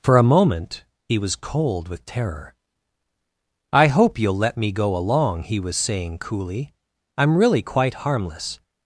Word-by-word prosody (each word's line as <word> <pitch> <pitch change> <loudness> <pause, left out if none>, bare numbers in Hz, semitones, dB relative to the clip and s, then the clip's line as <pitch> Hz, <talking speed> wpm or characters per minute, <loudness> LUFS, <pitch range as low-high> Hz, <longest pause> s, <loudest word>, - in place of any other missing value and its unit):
For 130 -2 +7
a 125 - +7
moment 140 - +3 0.2
he 115 -2 0
was 100 -3 -2
cold 135 - -4
with 85 -1 -12
terror. 110 -12 -7 1.2
"I 155 - +8
hope 210 - +4
you'll 105 -4 0
let 110 +4 -1
me 105 -2 -2
go 100 -2 -1
along," 95 - 0
he 105 +3 -4
was 90 -2 -5
saying 90 -7 -2
coolly, 105 - -7 0.4
"I'm 150 +4 +3
really 230 +3 +4
quite 130 -1 -1
harmless. 95 - -5
110 Hz, 155 wpm, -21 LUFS, 90-140 Hz, 1.2 s, I